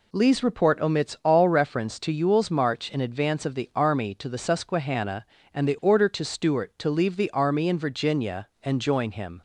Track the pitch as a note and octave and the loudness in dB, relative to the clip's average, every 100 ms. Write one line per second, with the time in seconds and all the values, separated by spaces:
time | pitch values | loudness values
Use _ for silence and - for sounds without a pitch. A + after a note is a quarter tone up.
0 | _ F#3+ B3 C4 B3 - E3 D3+ D#3 D#3 | _ 2 4 4 0 4 2 4 2 0
1 | D3 - D#3 D#3+ F3+ D#3+ D3 C3 A2 - | -2 -2 4 6 6 4 2 -2 -6 -6
2 | - D3+ F3 G#3+ A3 D#3 B2 A#2 - C#3+ | -6 -2 2 2 2 0 0 0 -6 -6
3 | B2+ A#2+ D3 D#3 D3+ C3 A#2 - D3+ C#3+ | -4 -2 -2 -2 -4 -6 -6 0 0 0
4 | G#2+ G2 C3 B2 - E3 - F3 C3+ B2+ | -4 -6 -8 -6 -2 -4 -2 -6 -2 -4
5 | G2+ G2 - _ _ D3 C#3+ C#3+ F#3 G#3+ | -4 -6 -10 _ _ -4 -2 0 2 4
6 | G3+ - D#3 - E3 C3+ G2 - D#3 D3+ | 2 -2 -8 -2 0 0 -4 -6 -2 0
7 | F#3+ F3+ G3 C#3 C#3+ D3 E3+ F3 D3+ B2+ | 0 0 -2 0 0 0 0 -2 -4 -2
8 | D3+ D3+ A2 F2+ - _ C#3 C3+ C#3+ C3+ | -2 0 -2 -6 -12 _ -4 -2 0 0
9 | A2+ G2+ F#2 F2 | -2 -6 -10 -10